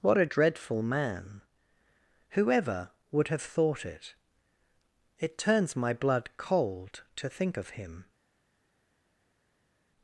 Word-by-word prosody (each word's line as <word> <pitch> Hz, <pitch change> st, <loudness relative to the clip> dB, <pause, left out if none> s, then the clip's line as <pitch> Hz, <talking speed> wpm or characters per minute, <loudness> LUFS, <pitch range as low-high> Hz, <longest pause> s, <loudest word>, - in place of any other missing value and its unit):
What -, -, +5 dB
a 185 Hz, -, +7 dB
dreadful 150 Hz, -7 st, +2 dB
man! 110 Hz, -6 st, -3 dB, 0.9 s
Whoever 195 Hz, -, +2 dB, 0.2 s
would 150 Hz, +1 st, +3 dB
have 160 Hz, 0 st, -2 dB
thought 155 Hz, -4 st, 0 dB
it? -, -, -12 dB, 1.0 s
It 160 Hz, 0 st, -4 dB
turns 210 Hz, -6 st, +3 dB
my 120 Hz, -2 st, 0 dB
blood 125 Hz, -1 st, +1 dB
cold 100 Hz, -, -2 dB
to 135 Hz, -, -5 dB
think 185 Hz, +5 st, -3 dB
of -, -, -7 dB
him!" 95 Hz, -4 st, -13 dB
140 Hz, 110 wpm, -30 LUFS, 105-165 Hz, 1.0 s, a